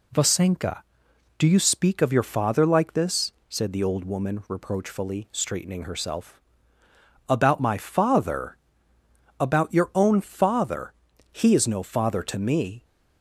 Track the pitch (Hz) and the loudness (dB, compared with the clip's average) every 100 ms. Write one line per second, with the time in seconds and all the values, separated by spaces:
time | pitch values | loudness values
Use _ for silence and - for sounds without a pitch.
0 | _ - 143 - 185 180 92 - _ _ | _ 0 2 2 2 2 -4 -6 _ _
1 | _ _ _ _ 156 190 - - 180 - | _ _ _ _ 4 4 2 2 0 2
2 | 143 127 - 117 104 117 156 160 160 160 | 2 2 0 -2 0 2 4 2 2 -2
3 | 180 - - _ _ - 107 95 95 95 | -2 -2 -6 _ _ -6 -4 0 -2 -2
4 | 92 98 98 104 - 95 - 98 - - | -4 -6 -4 -6 -8 -12 -6 -6 -6 -8
5 | 95 98 107 - - 98 - 92 85 85 | -6 -6 -8 -8 -6 -6 -6 -10 -8 -8
6 | 90 78 - _ _ _ _ _ _ _ | -6 -8 -10 _ _ _ _ _ _ _
7 | _ _ - 127 135 147 123 101 - - | _ _ -2 2 4 2 -2 -2 -2 0
8 | 220 254 92 69 64 - _ _ _ _ | 2 2 0 -6 -8 -16 _ _ _ _
9 | _ _ _ _ 135 156 160 170 175 190 | _ _ _ _ -2 0 0 0 0 2
10 | 208 208 - - 190 240 139 76 - _ | 2 2 -2 0 0 0 -2 -6 -8 _
11 | _ _ _ - 226 175 113 101 92 120 | _ _ _ 0 4 4 2 -2 -4 -2
12 | 113 104 - 98 104 160 98 113 _ _ | 0 -2 -6 -4 -2 -2 -2 -8 _ _
13 | _ _ | _ _